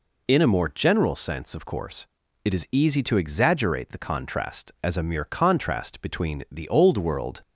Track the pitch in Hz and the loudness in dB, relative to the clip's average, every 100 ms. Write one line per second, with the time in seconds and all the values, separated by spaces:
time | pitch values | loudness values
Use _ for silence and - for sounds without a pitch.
0 | _ _ - 139 151 92 80 - 160 220 | _ _ 2 4 6 4 2 2 2 4
1 | 113 73 - 67 - - - 67 - - | 2 -2 -4 -6 -6 -10 -6 -8 -6 -10
2 | - _ _ _ - 92 - 135 151 143 | -12 _ _ _ -2 -2 0 2 2 2
3 | 117 107 76 76 131 165 107 65 62 - | 2 0 0 0 2 2 0 -2 -6 -10
4 | - 69 62 - - - - _ 90 87 | -6 -4 -4 -6 -6 -10 -14 _ -2 -2
5 | 82 80 71 - 175 180 - 64 - - | -2 -2 -4 0 2 2 0 -4 -6 -10
6 | - - 82 71 - 76 78 123 185 120 | -10 -4 -4 -4 -8 -10 0 4 6 4
7 | 82 69 62 - _ | 0 -2 -4 -10 _